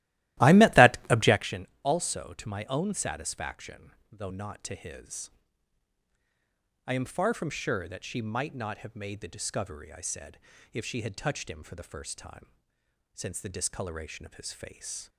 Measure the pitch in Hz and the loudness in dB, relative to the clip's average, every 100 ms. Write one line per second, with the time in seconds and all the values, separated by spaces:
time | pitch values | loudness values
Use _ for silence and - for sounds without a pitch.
0 | _ _ _ - 135 196 220 - 123 - | _ _ _ 6 10 12 12 12 10 10
1 | - 117 113 104 - 92 90 _ 139 170 | 0 4 6 4 2 -8 -10 _ -2 0
2 | - 90 - - 110 101 107 135 202 196 | -2 -6 -10 -12 -8 -8 -4 -2 -2 -4
3 | - 76 76 - 71 - - - 82 - | -6 -6 -8 -8 -8 -10 -16 -18 -20 -20
4 | _ 104 98 95 104 - - 98 - 65 | _ -10 -8 -6 -8 -10 -12 -12 -12 -14
5 | - - - _ _ _ _ _ _ _ | -14 -14 -14 _ _ _ _ _ _ _
6 | _ _ _ _ _ _ _ _ - 127 | _ _ _ _ _ _ _ _ -4 -4
7 | 127 - 202 240 160 - - 107 87 90 | -2 0 -2 0 -6 -4 -2 -4 -4 -12
8 | - 127 110 113 156 131 107 101 107 107 | -8 -6 -4 -4 -4 -6 -8 -8 -12 -10
9 | 101 107 95 92 - 120 98 73 76 76 | -10 -10 -12 -10 -6 -4 -6 -10 -14 -10
10 | - - 73 76 - - - 127 - 123 | -8 -8 -12 -20 -20 -20 -12 -8 -6 -6
11 | 104 - 151 - - 82 76 80 - 73 | -6 -4 -6 -6 -10 -12 -12 -16 -14 -14
12 | 71 - - - - _ _ _ _ _ | -12 -12 -14 -18 -20 _ _ _ _ _
13 | _ - 101 92 104 92 - - 95 80 | _ -12 -10 -8 -10 -6 -6 -4 -8 -8
14 | 78 - 82 - - - - - - - | -10 -14 -16 -14 -14 -12 -14 -14 -12 -12
15 | - | -14